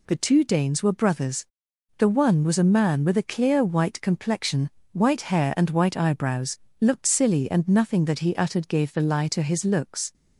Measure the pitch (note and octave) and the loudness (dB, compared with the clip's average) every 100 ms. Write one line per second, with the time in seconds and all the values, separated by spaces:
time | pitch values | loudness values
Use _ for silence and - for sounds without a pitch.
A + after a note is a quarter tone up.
0 | - E3 - C#4+ C#4 E3 C#3 C#3+ G3+ F#3+ | -4 -4 2 2 4 0 0 0 -2 0
1 | G#3 D#3+ C3+ C3+ - _ _ _ _ - | 0 0 -4 -6 -12 _ _ _ _ 0
2 | G#3 A3 C#4+ D#3+ D3+ E3+ F3+ G#3+ G3+ C#3+ | 0 2 2 2 2 2 4 4 2 2
3 | D3 F#3+ - - B3+ C#4+ G#3+ E3 E3 - | 0 -2 -4 -2 0 2 0 0 -2 -4
4 | - F3 - G#3+ - C#3 C#3 - _ F3 | -4 -2 -2 -4 -4 -4 -4 -8 _ 0
5 | A#3 D4+ - F3+ C#3 - E3+ D#3+ F#3 - | 0 0 -2 0 0 0 0 0 -2 0
6 | E3 D3 C3+ B2+ C3 - - _ A3+ C4+ | -2 -2 -4 -4 -6 -10 -18 _ 0 0
7 | - - B3+ D#3 C3 F3 E3+ G3+ A3 F#3+ | -2 0 2 2 0 0 2 2 2 0
8 | D#3 D3+ E3 F3+ F3+ F#3 E3 D#3 D3 - | 0 -2 -2 -2 -2 -2 -2 -2 -2 -2
9 | D3+ D3+ D#3 - D3 E3+ G3 F#3+ - - | -2 -2 -2 -2 -2 -2 0 -2 -4 -10
10 | - _ _ | -10 _ _